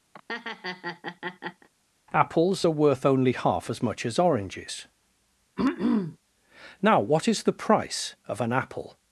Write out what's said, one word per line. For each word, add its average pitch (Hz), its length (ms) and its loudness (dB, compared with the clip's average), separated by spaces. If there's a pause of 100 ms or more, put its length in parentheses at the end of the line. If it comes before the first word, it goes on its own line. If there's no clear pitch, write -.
(2250)
Apples 170 520 2
are 170 80 4
worth 147 340 2
only 131 280 4
half 101 360 -2
as 120 140 -6
much 107 240 -4
as 117 140 0
oranges. 104 640 -2 (1900)
Now, 202 200 6
what 143 260 2
is 220 160 0
the 196 100 2
price - 640 -2 (120)
of 107 140 -6
an 117 120 0
apple - 460 -4 (140)